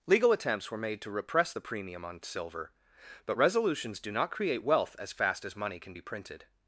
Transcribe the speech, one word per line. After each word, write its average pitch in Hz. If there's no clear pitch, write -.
Legal 220
attempts 117
were 110
made 107
to 107
repress 160
the 110
premium 92
on 87
silver; 82
but 104
resolutions 151
do 107
not 123
create 143
wealth 127
as 101
fast 95
as 101
money 101
can 92
be 90
printed. 98